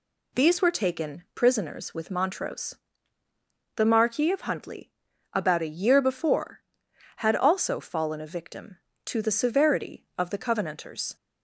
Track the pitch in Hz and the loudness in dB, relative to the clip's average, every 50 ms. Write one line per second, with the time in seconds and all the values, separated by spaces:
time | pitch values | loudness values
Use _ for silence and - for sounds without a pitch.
0 | _ _ _ _ _ _ _ 254 269 330 349 - 370 339 339 - 208 180 170 - | _ _ _ _ _ _ _ 4 4 4 4 4 2 0 2 2 -2 -2 0 -2
1 | 160 151 143 175 - _ _ - 240 247 247 226 175 135 - - - - - 165 | -6 -6 -6 -12 -16 _ _ 4 4 4 4 4 -4 -4 -8 -10 -12 -8 -8 -8
2 | 165 - 185 180 185 185 - - - - - - - - - _ _ _ _ _ | -8 -4 -2 -2 -2 -2 -2 -6 -8 -8 -6 -8 -8 -10 -10 _ _ _ _ _
3 | _ _ _ _ _ _ _ _ _ _ _ _ _ _ _ - 214 220 226 220 | _ _ _ _ _ _ _ _ _ _ _ _ _ _ _ 2 4 4 6 4
4 | 226 233 - - 294 330 392 359 - 202 175 156 - - 82 - - _ _ _ | 4 2 2 0 0 0 0 -2 -4 -6 -6 -6 -6 -12 -12 -12 -14 _ _ _
5 | _ _ _ _ _ _ - 190 170 185 175 170 165 156 156 170 190 226 269 277 | _ _ _ _ _ _ -4 0 2 2 2 2 0 -4 -6 -2 2 4 4 4
6 | 254 262 262 - - 311 240 160 - - - _ _ _ _ _ _ _ _ _ | 4 2 -4 0 2 2 2 2 0 -6 -14 _ _ _ _ _ _ _ _ _
7 | - - _ - - 220 220 - - 285 392 381 - - 147 127 - - - 160 | -20 -20 _ -2 0 2 2 4 4 4 4 4 0 -2 -2 -4 -6 -4 -2 -2
8 | 160 156 156 151 156 156 175 175 165 - - 110 90 - 185 _ _ _ _ _ | -2 -2 -2 -6 -8 -8 -8 -10 -10 -8 -14 -14 -14 -14 -20 _ _ _ _ _
9 | _ - - 226 202 214 202 - - 240 220 269 302 311 233 170 - - - - | _ -4 -4 -2 0 0 0 2 0 2 2 4 4 4 2 0 -2 -6 -12 -16
10 | _ _ _ - 180 175 - 202 - 240 233 220 180 156 143 - - - - - | _ _ _ -4 -2 -2 -2 -6 -2 -2 0 0 -2 -4 -6 -10 -14 -12 -8 -8
11 | - - - _ _ _ _ _ | -8 -8 -8 _ _ _ _ _